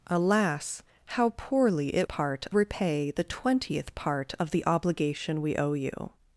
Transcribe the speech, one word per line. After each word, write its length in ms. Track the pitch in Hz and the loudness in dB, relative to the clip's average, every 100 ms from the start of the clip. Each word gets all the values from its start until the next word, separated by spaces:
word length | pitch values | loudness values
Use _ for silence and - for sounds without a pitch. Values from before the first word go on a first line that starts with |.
| - | -2
Alas! 720 | 175 180 214 196 147 - - - _ | 0 4 4 2 -2 -8 -12 -14 _
how 240 | - - 233 - | -8 0 0 0
poorly 560 | - 269 247 165 143 | -2 2 4 2 0
it 160 | - 180 | 0 0
part 380 | - 143 139 - | 0 -2 -2 0
repay 580 | 208 208 - 185 147 143 | 0 0 0 0 0 -2
the 140 | - | -2
twentieth 680 | 175 - 254 254 - 147 - - | -4 -2 2 2 0 -4 -6 -6
part 380 | - 143 135 - | -2 -2 -4 -4
of 120 | 165 | 0
the 160 | 180 - | 0 2
obligation 760 | 165 180 165 147 147 - 156 | 2 2 0 0 -2 -4 -2
we 160 | 151 - | 0 0
owe 160 | 147 | 0
you!' 400 | 147 135 - - _ _ | 0 -4 -6 -12 _ _